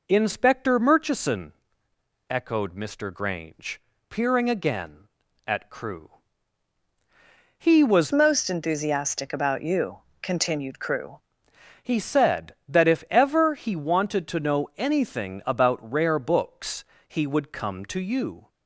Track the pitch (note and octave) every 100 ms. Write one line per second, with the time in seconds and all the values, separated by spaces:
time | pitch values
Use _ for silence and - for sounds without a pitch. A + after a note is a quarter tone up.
0 | _ G3+ A3 - B3+ C4 C4 B3 A#3+ D#4
1 | D#4 C#4 - G#2 D#2 _ _ _ _ _
2 | _ _ _ B2+ - A2+ G2 F2+ G#2+ -
3 | G2+ F2 G2+ F2+ D#2+ - - - _ _
4 | _ - A#3+ B3+ A#3+ A3+ D#3+ G#2 E2 D2
5 | F#2+ _ _ _ - G#2 _ - A2+ F2
6 | D#2 _ _ _ _ _ _ _ _ _
7 | _ _ _ _ _ _ E4 D#4+ C4+ F#3+
8 | D3 C#4+ D4+ C#4 - F3 E3 D3+ D3+ C#3+
9 | C#3+ - C#3 C#3 C#3+ C3+ D#3 F#3 G2+ F#2+
10 | _ _ - F3 - D3+ C3+ - - C3+
11 | C#2 - _ _ _ _ - - - A#3+
12 | - C#4+ A3 F2 D#2+ - - E3 E3 D#3+
13 | - A3 C4+ D#4 D#4+ D4 A3+ E3+ C#3+ F3
14 | G3+ G3+ D#3+ E3+ D3 D3 C#3+ - C#4+ D4+
15 | B3 - F#2+ F#2+ C3+ B2 B2+ B2+ A2+ C#3
16 | E3 D#3 A#2+ E3 F#2 _ - - - _
17 | _ - D3 D3 C#3+ - G#2+ F#2 G2 F#3
18 | F#3 C4 D#3+ F2 G#2+ _